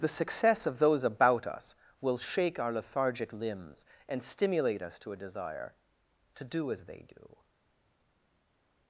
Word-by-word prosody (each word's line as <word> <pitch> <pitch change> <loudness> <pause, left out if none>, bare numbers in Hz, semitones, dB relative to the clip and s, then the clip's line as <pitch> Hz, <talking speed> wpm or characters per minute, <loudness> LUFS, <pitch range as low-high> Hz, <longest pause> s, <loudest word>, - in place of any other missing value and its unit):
The 155 +2 0
success 225 +6 +4
of 130 - -2
those 150 -3 +6
about 120 +2 +5
us - - -9 0.3
will 130 -2 +1
shake 175 +7 0
our 120 0 -1
lethargic 120 0 -2
limbs 105 - -8 0.2
and 125 - -4
stimulate 170 - +1
us 85 -1 -9
to 105 - -11
a 100 - -9
desire 95 -1 -9 0.6
to - - -12
do 145 +2 -3
as - - -6
they - - -16
do. - - -25
125 Hz, 150 wpm, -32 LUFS, 110-155 Hz, 0.6 s, those